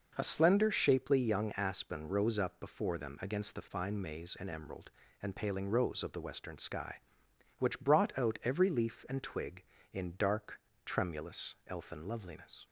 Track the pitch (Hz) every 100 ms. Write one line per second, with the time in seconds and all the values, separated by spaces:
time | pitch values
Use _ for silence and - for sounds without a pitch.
0 | _ - 135 - 165 202 214 - - 135
1 | - 139 120 101 107 - 98 95 - 82
2 | 78 101 107 104 92 _ 95 - 104 85
3 | 73 71 98 104 104 - - 95 95 104
4 | 90 78 87 - 92 80 73 71 - _
5 | - _ 101 - 104 95 98 117 110 -
6 | 87 87 80 - - 76 - - 76 -
7 | _ _ _ _ _ _ 127 - 117 156
8 | 202 - 120 110 120 147 190 131 113 -
9 | - 135 - - 71 92 _ - - 101
10 | 90 90 101 107 - - _ _ - -
11 | 92 78 80 - - - - 87 - 78
12 | 85 113 95 78 - - -